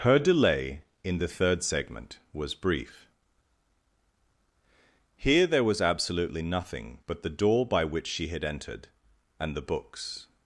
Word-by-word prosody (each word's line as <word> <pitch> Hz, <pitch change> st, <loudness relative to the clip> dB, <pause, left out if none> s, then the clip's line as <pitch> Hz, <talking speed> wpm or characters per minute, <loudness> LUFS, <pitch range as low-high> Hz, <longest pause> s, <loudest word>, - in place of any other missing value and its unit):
Her 125 Hz, +2 st, +8 dB
delay 75 Hz, -, +3 dB, 0.2 s
in 90 Hz, -2 st, -2 dB
the 85 Hz, -, -1 dB
third 90 Hz, 0 st, +1 dB
segment 90 Hz, -, -3 dB, 0.2 s
was 75 Hz, -2 st, -5 dB
brief. -, -, -3 dB, 2.1 s
Here 160 Hz, +7 st, +6 dB
there 160 Hz, -7 st, +4 dB
was 105 Hz, -2 st, +2 dB
absolutely 85 Hz, -1 st, 0 dB
nothing 90 Hz, -6 st, -6 dB
but -, -, -7 dB
the -, -, -4 dB
door 105 Hz, +10 st, +3 dB
by 80 Hz, -, +2 dB
which 80 Hz, +1 st, -4 dB
she 80 Hz, -1 st, -3 dB
had 80 Hz, -2 st, -6 dB
entered, 75 Hz, -2 st, -7 dB, 0.5 s
and 80 Hz, -2 st, -4 dB
the 75 Hz, -4 st, -8 dB
books. -, -, -6 dB
85 Hz, 140 wpm, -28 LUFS, 80-105 Hz, 2.1 s, Her